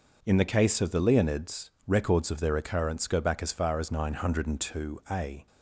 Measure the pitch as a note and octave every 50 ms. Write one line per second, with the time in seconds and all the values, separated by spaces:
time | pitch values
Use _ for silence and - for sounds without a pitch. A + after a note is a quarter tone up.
0 | _ _ _ _ _ G#2+ G2 F#2+ F#2+ - - A2 A2 G#2+ - - G2+ E2 - E2+
1 | F2 A2 C3 B2 F2+ D#2 D2 D2 D#2+ - - - - - _ _ _ - F#2+ G#2
2 | - - F2+ E2+ D#2 - E2 D2+ E2+ D#2+ D2+ D#2 - - - F2 E2 D#2 D#2+ D#2+
3 | - - - E2+ D#2 E2+ D#2+ - F2 D#2+ - - F2 D#2+ D#2 D#2+ D#2+ - E2+ D#2
4 | D#2 D2+ D2+ - E2+ F2 D#2+ E2 D#2 D#2 D2+ C#2+ - - - D#2+ D#2 D2 D2 -
5 | _ - F#2+ F#2+ D#2 C#2+ C#2+ D2 - _ _ _